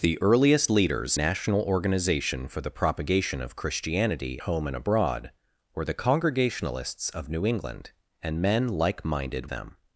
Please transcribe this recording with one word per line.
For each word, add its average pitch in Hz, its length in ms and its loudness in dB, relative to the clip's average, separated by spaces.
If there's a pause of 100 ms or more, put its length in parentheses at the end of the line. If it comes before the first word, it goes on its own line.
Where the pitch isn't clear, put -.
The 82 180 2
earliest 131 520 6
leaders 73 500 2
national 98 460 0
organization 87 840 0
for 80 120 -6
the - 160 -8
propagation 80 640 0
of 64 140 -8
Christianity 80 840 -2
home 80 280 -2
and 67 100 -4
abroad 67 540 0 (460)
were 80 80 -2
the 78 180 -4
Congregationalists 123 1080 -2
of 71 200 -8
New 82 160 0
England 64 460 -4 (320)
and 80 180 -2
men 113 280 2
like 87 340 0
minded 69 460 -2
them. 53 280 -10 (180)